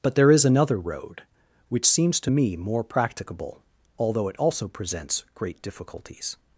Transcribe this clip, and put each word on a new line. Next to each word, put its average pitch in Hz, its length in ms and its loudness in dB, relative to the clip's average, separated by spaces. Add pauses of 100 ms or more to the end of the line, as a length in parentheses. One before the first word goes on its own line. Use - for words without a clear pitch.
But 131 140 0
there 139 160 8
is 151 140 6
another 131 340 4
road, 80 440 -10 (460)
which 120 200 2
seems 170 320 2
to 131 100 -2
me 127 260 2
more 104 280 -4
practicable, - 760 -6 (360)
although 110 320 -2
it 95 80 -12
also 151 300 -2
presents 85 580 -8 (100)
great 92 260 -8
difficulties. - 760 -14 (200)